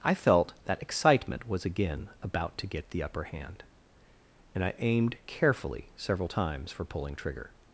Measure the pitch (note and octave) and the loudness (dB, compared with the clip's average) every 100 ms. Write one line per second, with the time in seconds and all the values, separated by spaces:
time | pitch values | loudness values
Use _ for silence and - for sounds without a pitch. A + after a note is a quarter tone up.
0 | D3+ F#3 C3 F2+ F2 - - F#2 - - | 0 2 6 6 6 -4 -4 -4 -4 4
1 | D#3 C#3 - B1 A#2+ F#2 G2 F2 F#2 C#2+ | 6 6 2 -8 -4 -2 -2 0 0 -2
2 | C#2+ - G2 F2 E2+ - F#2+ D#2 - F2 | -8 -10 -4 -2 -2 -6 -8 -8 -6 -4
3 | D2+ E2+ F2 D#2 C2+ F2+ - - - - | -4 -6 -8 -10 -10 -14 -18 -20 -20 -20
4 | - - - - - F#2+ F#2 - A#2 A#2 | -20 -20 -20 -20 -8 0 0 0 2 4
5 | A#2 - - - D#3 - C#2 A1+ - - | 2 -2 -14 2 4 4 -4 -8 -10 -10
6 | - F#2+ F2 - E2+ C#2+ D#2+ - E2+ D#2+ | -2 0 0 0 -2 -2 -8 -8 -6 -6
7 | C#2+ C#2+ - B1+ - - - | -6 -6 -8 -8 -12 -18 -20